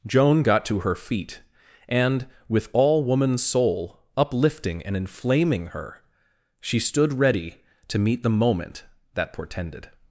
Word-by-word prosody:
Joan 145 +4 +5
got 110 -4 +3
to 105 -3 -1
her - - -1
feet, - - -7 0.5
and 125 +1 +1 0.2
with 110 -1 0
all 145 +5 +4
woman's 130 -1 +2
soul 125 -1 +1 0.2
uplifting 140 - 0
and 100 0 -4
inflaming 125 - 0
her 85 - -12 0.6
she 120 - -1
stood 145 +5 +2
ready 125 -11 +1 0.3
to 110 - -2
meet 115 +4 0
the 115 - +2
moment 110 -6 0 0.3
that - - -3
portended. 85 -4 -10
125 Hz, 135 wpm, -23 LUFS, 105-135 Hz, 0.6 s, Joan